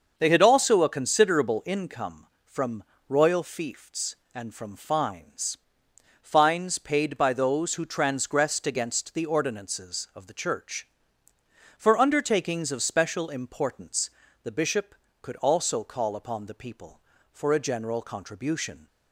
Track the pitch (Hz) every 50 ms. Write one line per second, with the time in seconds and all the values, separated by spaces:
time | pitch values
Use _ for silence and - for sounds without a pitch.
0 | _ _ _ _ 160 156 165 165 185 226 262 269 - - 233 185 160 143 - 143
1 | 127 - - - 214 185 180 151 127 107 113 107 - 175 190 202 185 156 - -
2 | 107 90 82 78 - _ _ _ _ _ - - 135 123 113 104 - _ _ _
3 | _ _ 131 143 156 165 180 175 156 - - - 170 135 - - - _ _ -
4 | - - - _ _ _ _ 123 117 113 - - 117 104 98 92 - - 151 156
5 | 143 110 95 85 76 71 _ - - - - _ _ _ _ _ _ _ _ -
6 | _ _ _ _ _ - - 156 151 156 165 175 180 185 - - _ - 151 147
7 | 151 151 139 - 143 131 127 117 131 131 139 151 170 165 - - 165 - - -
8 | 151 139 139 135 - - - 143 147 151 - - - 151 123 127 117 117 - -
9 | - - _ 165 165 151 165 151 135 135 113 104 101 - - - 95 90 90 -
10 | - _ _ 104 95 90 104 - - 175 135 - _ - - - - _ _ _
11 | _ _ _ _ _ _ _ _ _ _ _ _ - - _ _ - 214 220 202
12 | 254 285 294 294 - - 226 185 - - 170 170 160 139 139 117 - - - 165
13 | 165 - - 190 165 160 147 127 127 117 - - 151 127 - - 90 80 - -
14 | - - _ _ _ _ _ _ _ 120 107 147 160 151 - 208 - _ - _
15 | _ _ _ _ - - 123 - - 135 160 175 - - - 117 104 - - 127
16 | 117 107 104 101 _ 120 117 107 104 98 107 _ - 123 110 _ 90 82 - _
17 | _ _ _ _ _ _ _ - - 147 151 156 131 139 123 113 110 113 117 117
18 | - - 117 101 90 - 107 92 123 147 160 147 - - 82 78 78 _ _ _
19 | _ _